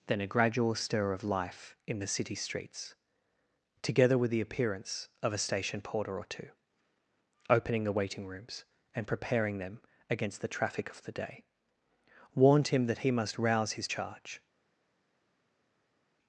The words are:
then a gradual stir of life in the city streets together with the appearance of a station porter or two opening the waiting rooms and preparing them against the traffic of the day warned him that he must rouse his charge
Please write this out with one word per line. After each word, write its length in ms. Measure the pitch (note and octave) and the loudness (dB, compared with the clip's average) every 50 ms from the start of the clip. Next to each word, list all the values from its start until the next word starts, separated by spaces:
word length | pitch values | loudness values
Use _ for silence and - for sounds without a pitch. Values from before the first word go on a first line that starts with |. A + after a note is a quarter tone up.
| _ | _
then 140 | - A#2+ G2+ | -2 -2 -2
a 60 | G2+ | -2
gradual 480 | F#2+ - A#2 A#2 A#2 A2 B2+ A#2 A2+ A2 | 0 4 4 4 4 4 2 2 2 2
stir 380 | - - - - A2 G2+ G2 F#2+ | -2 -2 0 0 0 2 0 -2
of 100 | F2+ G2+ | -2 0
life 520 | G#2 G2 F#2+ F2+ F2 - - - - - _ _ | 0 0 0 0 -4 -8 -14 -18 -20 -20 _ _
in 120 | - B2 G2+ | -6 -4 -4
the 80 | G2 | -2
city 280 | G2 - - A#2 - G#2 | -4 -2 -4 -2 -4 -4
streets 600 | - - - - G2+ F#2 - - - - - - _ _ _ _ _ _ _ _ _ _ _ _ _ _ _ _ _ | -8 -6 -6 -6 -6 -8 -8 -14 -14 -14 -14 -16 _ _ _ _ _ _ _ _ _ _ _ _ _ _ _ _ _
together 360 | - - A#2 B2+ B2+ B2 C3+ | -4 2 4 6 6 6 6
with 140 | B2 B2 A#2 | 4 2 2
the 100 | A#2 A2+ | 0 0
appearance 680 | G#2+ - - - B2 A2 G2 F#2+ A2+ - - - - - _ _ | -2 -2 -2 -2 0 0 0 -4 -8 -10 -10 -10 -12 -14 _ _
of 100 | - A#2 | -2 -2
a 60 | G#2 | 0
station 440 | G2+ - - - G2 F#2 - - G#2 | -2 -2 -2 -2 -2 -2 -4 -6 -6
porter 360 | - - - A2 G2+ - F#2+ | -8 -4 -4 -4 -4 -4 -6
or 80 | F2+ F#2 | -8 -8
two 240 | _ - - - - - _ _ _ _ _ _ _ _ _ _ _ _ _ _ _ _ _ _ - | _ -12 -12 -12 -14 -18 _ _ _ _ _ _ _ _ _ _ _ _ _ _ _ _ _ _ 2
opening 340 | A#2+ A#2 - - A#2+ A2 G#2+ | 2 4 4 0 -2 0 0
the 80 | G#2 | 0
waiting 340 | G2 G#2 G2+ G2 - G#2+ G2 | 0 0 0 -2 -4 -8 -10
rooms 400 | F#2+ F#2 F#2+ A#2 - - - - _ _ _ _ _ _ | -10 -12 -12 -12 -14 -14 -14 -14 _ _ _ _ _ _
and 120 | - G#2 | -6 -4
preparing 520 | - - G#2 - - B2 A#2 G#2+ G#2 G2+ G2 | -4 -4 -4 0 0 2 2 2 0 -2 -4
them 200 | F#2 F#2 G#2 - - _ _ _ _ _ | -6 -8 -10 -14 -18 _ _ _ _ _
against 320 | B2 G#2+ A2+ G2+ - - | -2 -2 -2 -4 -4 -6
the 60 | - | -6
traffic 420 | A2 - - A#2 G#2+ - - G2+ - | -6 -2 -2 -2 -2 -2 -6 -8 -8
of 140 | - - - | -12 -12 -14
the 80 | - | -10
day 340 | A2 - - - - - _ _ _ _ _ _ _ _ _ _ _ _ _ _ - - - - _ | -8 -8 -8 -8 -10 -18 _ _ _ _ _ _ _ _ _ _ _ _ _ _ -20 -20 -20 -8 _
warned 360 | C3 C3 C3+ C#3+ D3 C#3+ - | 8 8 10 10 8 6 4
him 180 | D3+ C3 B2 | 2 2 4
that 120 | A#2 A2 - | 2 0 0
he 120 | - C3+ | 2 2
must 280 | B2 A#2+ G#2+ G#2 - - | 2 2 0 -2 -2 0
rouse 340 | A2+ A2+ A2+ A2 A2 G#2+ - | 2 2 4 2 2 -2 -4
his 140 | - G#2 | -8 -6
charge 560 | - - - F#2+ F#2+ G#2 - _ - - - _ _ _ _ _ _ _ _ _ _ _ _ _ _ _ _ _ _ _ _ _ _ _ _ _ _ _ _ _ _ _ _ _ _ _ _ _ | -6 -4 -6 -6 -6 -10 -14 _ -16 -16 -16 _ _ _ _ _ _ _ _ _ _ _ _ _ _ _ _ _ _ _ _ _ _ _ _ _ _ _ _ _ _ _ _ _ _ _ _ _